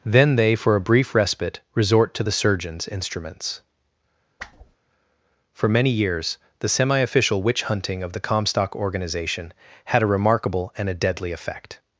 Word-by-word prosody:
Then 130 +5 +6
they 115 -1 +4
for 110 -1 +2
a 100 - +1
brief 120 +6 +3
respite 105 -5 0 0.2
resort 115 +1 +4
to - - -2
the 105 -2 -2
surgeon's 90 -6 -1
instruments. 90 -5 -7 1.9
For 110 - 0
many 120 +4 +3
years 95 -7 -1 0.2
the - - -2
semi 135 +1 +3
official 115 -6 +2
witch 120 +2 +1
hunting 95 -3 -4
of 90 0 -8
the - - -6
Comstock 105 -2 0
organization 90 -3 -4 0.3
had 125 -2 +2
a 110 - +3
remarkable 100 -2 0
and 100 -3 -4
a 90 - -4
deadly 90 0 -2
effect. 80 - -10
105 Hz, 150 wpm, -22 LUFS, 90-115 Hz, 1.9 s, Then